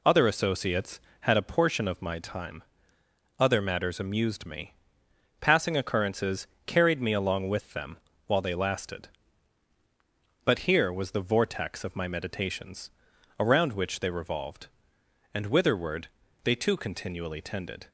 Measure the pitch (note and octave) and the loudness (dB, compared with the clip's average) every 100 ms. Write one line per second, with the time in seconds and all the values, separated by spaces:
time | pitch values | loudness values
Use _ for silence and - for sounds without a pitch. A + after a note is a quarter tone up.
0 | D3 E3+ A#2 - G2+ F#2 G2 F2+ - - | 6 6 6 4 0 2 0 0 -2 -16
1 | _ _ - G#2+ - - E3 - G2+ F2 | _ _ 2 2 2 0 2 2 -2 -4
2 | F2 E2 - F#2+ E2+ - _ _ _ _ | -6 -6 -8 -10 -10 -12 _ _ _ _
3 | _ _ _ _ C3 A#2 G2 F2+ F2+ F2 | _ _ _ _ 2 4 2 0 -2 -4
4 | G2 G#2 A2+ G2+ E2 D2+ E2 _ _ _ | -4 0 -2 -4 -10 -12 -12 _ _ _
5 | _ _ _ _ - D#3+ F3 D#3 - A2+ | _ _ _ _ 4 4 4 -2 0 0
6 | G2+ F#2+ G2 F#2+ - _ - E3+ E3+ D3+ | 0 -2 -4 -4 -8 _ 0 4 4 2
7 | A#2 G#2 G2 F#2+ F#2+ G2+ - - C#2+ D#2+ | 0 0 2 0 0 -4 -4 -10 -10 -14
8 | _ _ - G2 F#2 F2 F#2+ F#2+ - - | _ _ 0 0 2 0 -2 -2 -8 -14
9 | - _ _ _ _ _ _ _ _ _ | -16 _ _ _ _ _ _ _ _ _
10 | _ _ _ _ - B2 - F#3 G2 F#2 | _ _ _ _ 0 0 2 2 2 -2
11 | F#2 G#2 F2+ A2 A2+ - E2 - F#2+ - | -4 -4 2 2 2 -2 -8 -6 -8 -6
12 | F2+ F2 E2 - F#2 - - - - _ | -4 -4 -6 -4 -6 -6 -12 -16 -16 _
13 | _ _ _ - A2 C#3+ E3 G2 F2+ - | _ _ _ -2 4 4 4 -2 -4 -2
14 | F#2 F2 E2 D#2 C2+ - - _ _ _ | -4 -4 -4 -6 -6 -12 -20 _ _ _
15 | _ _ _ G#2 G#2 D3 F3 G2+ E2 D#2+ | _ _ _ -8 2 4 4 0 -2 -6
16 | - _ _ _ - A#2+ - F#3+ G#2+ F2+ | -10 _ _ _ 0 2 0 0 -4 -6
17 | F#2 F2 E2+ D#2 - G2+ E2 G#1+ - | -8 -6 -6 -8 -8 -8 -8 -12 -16